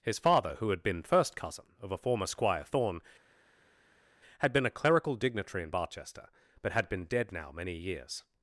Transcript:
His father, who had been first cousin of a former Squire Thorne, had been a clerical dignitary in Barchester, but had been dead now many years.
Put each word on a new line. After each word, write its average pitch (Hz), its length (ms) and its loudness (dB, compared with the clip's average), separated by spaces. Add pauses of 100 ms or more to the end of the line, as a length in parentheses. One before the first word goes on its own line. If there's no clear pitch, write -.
His 110 160 -2
father, 131 380 4
who 110 160 0
had 92 100 0
been 87 220 -2
first - 320 4
cousin - 440 -12
of 98 120 -8
a 95 60 -2
former 117 280 0
Squire 92 380 0
Thorne, 107 380 -2 (1400)
had 143 120 2
been 135 140 4
a 113 60 0
clerical 156 440 2
dignitary 107 460 -2
in 80 80 -8
Barchester, 85 640 -6 (320)
but 98 100 -2
had 113 160 0
been 92 160 -4
dead 120 260 -2
now 78 220 -10
many 87 220 -6
years. 82 500 -8 (200)